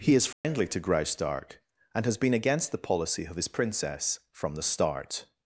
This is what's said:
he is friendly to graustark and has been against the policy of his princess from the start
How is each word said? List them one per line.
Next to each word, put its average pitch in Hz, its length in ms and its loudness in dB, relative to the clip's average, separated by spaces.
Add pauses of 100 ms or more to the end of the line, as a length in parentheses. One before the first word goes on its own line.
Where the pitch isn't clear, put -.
he 143 140 6
is 127 100 6
friendly 139 440 -2
to - 100 -4
graustark 78 800 0 (340)
and 113 120 0
has 113 120 2
been 127 160 2
against 131 380 2
the - 80 -4
policy 87 460 -2
of 82 100 -10
his 85 120 -2
princess 101 680 -2 (140)
from 76 240 -6
the 78 80 -6
start - 640 -2 (180)